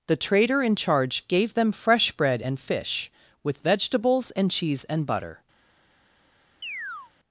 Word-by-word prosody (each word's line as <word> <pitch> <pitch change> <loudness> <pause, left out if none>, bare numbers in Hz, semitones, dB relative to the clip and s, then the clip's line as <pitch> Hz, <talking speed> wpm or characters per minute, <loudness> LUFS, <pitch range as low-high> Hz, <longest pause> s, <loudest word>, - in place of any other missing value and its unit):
The 160 - +3
trader 235 - +3
in 220 -3 +2
charge 135 -9 0
gave 200 +5 +1
them 230 -1 +2
fresh 225 +2 +4
bread 130 -6 0
and 130 +3 -5
fish, 130 - -4 0.3
with 145 -1 -3
vegetables 245 - +1
and 195 -1 0
cheese 155 -7 -2
and 155 0 -3
butter. - - -5
185 Hz, 130 wpm, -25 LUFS, 145-225 Hz, 0.3 s, fresh